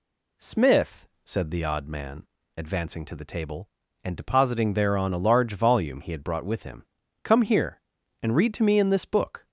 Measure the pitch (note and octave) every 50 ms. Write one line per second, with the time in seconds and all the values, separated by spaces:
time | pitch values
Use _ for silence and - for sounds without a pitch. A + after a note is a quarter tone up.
0 | _ _ _ _ _ _ _ _ - - - G#3+ A#3+ C#4 G#3 A#2+ D#2+ - - -
1 | - _ _ _ _ - - G2+ F2 D#2 E2 F2 D#2+ D#2 D2+ D2+ C#2+ D2 D#2 D2
2 | C#2+ C2+ C#2+ C#2+ - _ _ _ _ _ _ - D#2+ D2+ F#2+ F2+ E2+ - - E2+
3 | D#2 - F2+ C#2+ D2 - - F2 D#2+ D2 D2+ D#2+ G2 _ _ _ _ _ _ _
4 | _ F#2 F2 D#2+ - - - C3 C3+ B2 A#2+ A2+ A2+ G#2+ F#2+ G#2 G#2 G2+ G2+ G2
5 | F#2+ F#2+ F#2 F2+ F#2 G#2+ A#2 B2+ B2 A2+ G#2+ F#2 A2+ A#2 B2 A2 E2+ C#2+ C2 C2+
6 | - - E2 D2 C#2+ F2 E2 D#2+ C#2 F#2 A2+ - - C#2 A#1 A#1 _ _ _ _
7 | _ _ _ _ _ - A3 B3 A3+ G#3 A#3+ E3+ G2+ C#2+ - _ _ _ _ _
8 | _ _ _ _ - A2+ A2+ D3 G#3+ A#3+ G#3+ - A3+ G#3 G#3 G#3 G3+ G3 F#3+ F#3+
9 | - _ - G#3 - - - - _ _